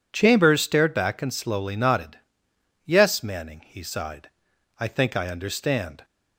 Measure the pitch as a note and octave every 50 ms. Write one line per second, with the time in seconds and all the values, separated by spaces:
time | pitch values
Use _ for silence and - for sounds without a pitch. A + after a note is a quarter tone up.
0 | _ _ - - - A3 B3 A3 F3 D#3 D3+ D3 - - - D3+ D#3 D#3+ - -
1 | F#2 G2 - - D3+ C3 - - - A#2+ G#2+ G2+ G2 G2 G2+ G#2 A#2+ C3 B2+ G2+
2 | - - - _ _ _ _ _ _ _ _ _ _ _ _ _ _ - D#3+ F#3+
3 | G#3 G3 - - - G#2 F#2+ F2 D#2+ D#2+ D#2 D#2+ - _ _ G2 F2 - - G2+
4 | D#2+ D#2 D2+ C#2+ - - _ _ _ _ _ _ _ _ _ _ A#2 G#2+ - -
5 | C3 A#2+ - G2 F2+ F2+ F2 F2 F#2+ G2+ - - - D3 C#3 A#2+ F2+ E2 D2 -
6 | - _ _ _ _ _ _